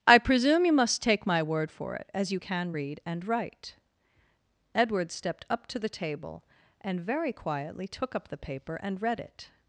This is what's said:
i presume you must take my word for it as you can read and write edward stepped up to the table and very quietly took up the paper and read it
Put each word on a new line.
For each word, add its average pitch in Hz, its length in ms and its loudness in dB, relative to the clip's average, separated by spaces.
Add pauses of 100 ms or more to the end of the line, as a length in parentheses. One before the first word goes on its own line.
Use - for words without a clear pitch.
i 240 100 12
presume 262 480 4
you 330 80 6
must 254 280 2
take 214 240 2
my 170 180 2
word 156 280 -2
for - 260 -10
it - 180 -10
as 190 180 -2
you 185 80 -2
can 180 360 -4
read 147 340 -6
and 170 200 -6
write - 520 -6 (960)
edward 208 360 0
stepped - 380 -8
up 233 180 -4
to - 120 -8
the 214 100 -4
table 151 560 -8 (360)
and 185 200 -4
very 262 320 -4
quietly 156 540 -6
took - 280 -6
up - 140 -6
the 143 80 -10
paper 139 460 -10
and 196 180 -6
read 226 180 -2
it - 320 -16 (180)